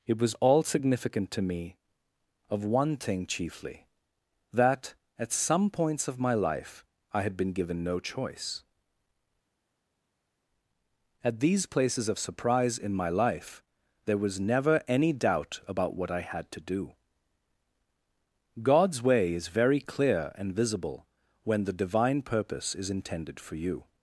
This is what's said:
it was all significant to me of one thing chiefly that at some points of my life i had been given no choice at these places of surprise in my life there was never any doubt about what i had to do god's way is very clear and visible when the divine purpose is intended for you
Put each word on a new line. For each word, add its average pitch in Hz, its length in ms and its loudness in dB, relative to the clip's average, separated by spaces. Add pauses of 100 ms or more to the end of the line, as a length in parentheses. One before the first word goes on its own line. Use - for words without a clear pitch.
it 113 120 2
was 113 180 2
all 139 280 6
significant 127 680 0
to 110 100 -2
me 87 360 -4 (720)
of 104 160 -2
one 139 320 2
thing 95 300 -2
chiefly - 600 -8 (640)
that 127 440 2 (240)
at 117 120 -4
some 190 380 2
points 156 380 0
of 127 120 -8
my 127 140 2
life 80 520 -2 (280)
i 104 80 2
had 98 160 -2
been 95 160 0
given 87 300 -2
no 87 160 -2
choice - 640 -8 (2500)
at 117 160 0
these 180 260 2
places 123 420 0
of 101 100 0
surprise 120 600 0
in 101 140 -4
my 90 160 0
life 92 540 -2 (420)
there 107 140 2
was 98 220 -2
never 135 460 2
any 143 260 2
doubt 95 540 0
about 92 280 -2
what 87 160 -4
i 87 100 -2
had 85 320 -8
to - 80 -12
do 90 320 -6 (1700)
god's 139 420 4
way 117 300 4
is 85 160 -4
very 131 320 2
clear 95 560 0
and 95 180 -6
visible 98 520 -4 (360)
when 104 220 0
the 95 80 -2
divine 110 500 0
purpose - 520 -4
is 95 160 -6
intended 82 500 -6
for - 140 -14
you 80 340 -6 (140)